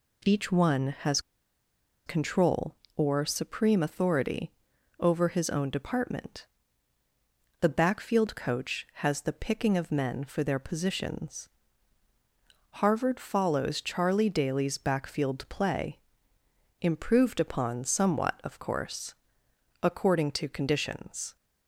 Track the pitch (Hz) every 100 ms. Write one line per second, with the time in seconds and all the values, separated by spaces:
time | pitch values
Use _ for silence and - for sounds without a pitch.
0 | _ _ 196 208 - 175 170 135 135 -
1 | 151 143 - _ _ _ _ _ _ _
2 | - 165 147 - 170 - 156 _ _ -
3 | 147 143 151 - 160 - 220 208 151 -
4 | 185 151 - 76 160 _ _ _ _ -
5 | 175 170 175 180 160 143 139 139 - 254
6 | - - - - - _ _ _ _ _
7 | _ _ _ _ _ _ 170 135 165 214
8 | - 226 220 - - 123 131 - - -
9 | 147 143 - - - 220 220 185 160 147
10 | 127 120 139 - 147 135 - 160 185 -
11 | - - - - - _ _ _ _ _
12 | _ _ _ _ _ _ _ - 208 220
13 | 262 254 - 202 185 143 123 147 - -
14 | 180 202 220 170 135 135 139 - - 135
15 | - - 135 131 - - 196 - - -
16 | _ _ _ _ _ _ _ _ 175 156
17 | - 233 254 - 156 - 117 123 131 -
18 | 196 156 92 - - - - - - -
19 | - - _ _ _ _ _ _ 180 -
20 | 202 170 147 - 143 - 139 147 - -
21 | - - - _ _ _